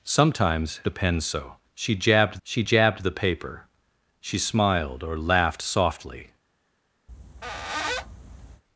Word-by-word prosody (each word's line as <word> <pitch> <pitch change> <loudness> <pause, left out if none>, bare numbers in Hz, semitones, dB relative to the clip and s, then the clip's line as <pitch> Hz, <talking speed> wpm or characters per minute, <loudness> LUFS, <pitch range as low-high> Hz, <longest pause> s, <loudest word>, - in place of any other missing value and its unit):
Sometimes 95 - +2
the - - -2
pen 90 -3 -1
so 80 - -5 0.2
she 115 - -2
jabbed 105 0 +4
she 115 - -3
jabbed 110 -2 +4
the 90 -1 -3
paper, 90 -7 -4 0.5
she - - -5
smiled 85 - +1
or 80 0 -6
laughed 85 0 +2
softly. - - -3
95 Hz, 105 wpm, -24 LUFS, 80-110 Hz, 0.5 s, jabbed